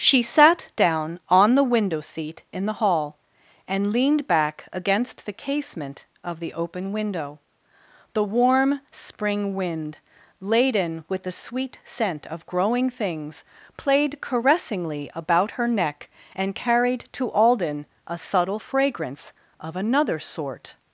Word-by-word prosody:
She 260 -3 +8
sat 300 +8 +6
down 160 +1 +1
on 195 +6 +7
the 280 +1 +6
window 215 - +1
seat 155 +1 -8
in 185 - -4
the 215 0 -4
hall 155 -8 +1 0.5
and 195 +2 0
leaned 280 +5 +2
back 155 -3 +1
against 195 +6 -1
the 210 - -6
casement 275 - -6 0.2
of 170 -2 -6
the 170 - -6
open 180 +4 -5
window. 170 -9 -4 0.7
The 215 -2 +2
warm 260 +6 +3
Spring 205 -2 -3
wind, 160 -5 -4 0.4
laden 200 -6 +1
with 185 -1 -4
the 185 - -5
sweet 255 +7 -6
scent 185 - -4
of 165 +1 -10
growing 235 +8 +1
things, 165 - -5 0.3
played 285 0 +1
caressingly 215 - 0
about 170 +7 +1
her 240 0 +1
neck 175 -11 -1 0.2
and 190 0 -3
carried 245 +1 +2
to 255 -4 -3
Alden 185 -10 +3 0.2
a 170 0 -5
subtle 190 +4 0
fragrance 230 - -2 0.3
of 160 +3 -9
another 230 - +1
sort. 145 -3 -7
195 Hz, 135 wpm, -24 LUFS, 165-245 Hz, 0.7 s, She